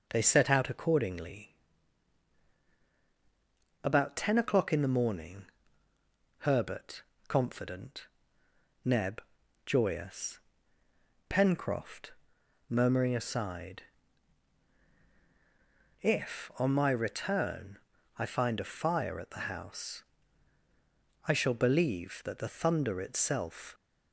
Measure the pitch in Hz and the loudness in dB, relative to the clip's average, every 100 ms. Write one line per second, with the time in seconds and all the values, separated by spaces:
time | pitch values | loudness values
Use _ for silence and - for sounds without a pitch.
0 | _ 117 - 151 - 139 131 - 165 160 | _ 4 6 6 6 4 2 -2 2 2
1 | 104 90 80 98 - _ _ _ _ _ | 2 -6 -10 -12 -18 _ _ _ _ _
2 | _ _ _ _ _ _ _ _ _ _ | _ _ _ _ _ _ _ _ _ _
3 | _ _ _ _ _ _ _ _ 143 143 | _ _ _ _ _ _ _ _ 2 2
4 | 135 - - 226 226 196 - 151 139 123 | 2 -2 2 2 4 2 2 0 2 2
5 | 120 92 80 98 - _ _ _ _ _ | 2 0 -8 -14 -18 _ _ _ _ _
6 | _ _ _ _ 147 131 104 98 - - | _ _ _ _ 2 2 0 -6 -10 -18
7 | - _ _ 139 123 - - 90 113 - | -18 _ _ 0 0 -4 -10 -10 -12 -16
8 | - _ _ _ _ _ _ _ 127 120 | -18 _ _ _ _ _ _ _ 0 2
9 | 95 107 - _ _ _ - 135 104 82 | 0 -6 -18 _ _ _ 0 2 2 -2
10 | 92 - - - _ _ _ _ _ _ | -8 -10 -10 -12 _ _ _ _ _ _
11 | _ _ _ - 202 175 - 90 - - | _ _ _ 4 4 2 -2 -6 -8 -18
12 | - - _ _ _ _ _ 120 123 127 | -18 -20 _ _ _ _ _ 2 4 4
13 | 127 123 - 127 101 87 87 92 - _ | 2 0 -2 -4 -4 -6 -10 -14 -20 _
14 | _ _ _ _ _ _ _ _ _ _ | _ _ _ _ _ _ _ _ _ _
15 | _ _ _ _ _ _ _ _ _ _ | _ _ _ _ _ _ _ _ _ _
16 | 196 220 - - - - 131 139 143 123 | 0 0 -2 -12 -12 0 2 4 4 2
17 | 113 - - 196 104 85 95 98 _ _ | 0 -2 -2 0 0 -4 -12 -18 _ _
18 | _ - 113 - 123 107 95 - 160 170 | _ -6 -4 0 0 0 -4 -2 0 0
19 | 101 87 90 110 - 87 95 - - - | -2 -6 -10 -8 -8 -8 -10 -12 -12 -12
20 | _ _ _ _ _ _ _ _ _ _ | _ _ _ _ _ _ _ _ _ _
21 | _ _ - 151 135 117 123 147 165 90 | _ _ -2 0 0 2 4 4 2 -2
22 | 87 - - 101 113 - 160 165 127 92 | -8 -10 -10 -8 -10 -2 0 2 0 -2
23 | 95 - - 135 85 - - - _ _ | -4 -2 0 0 -2 -8 -16 -18 _ _
24 | _ | _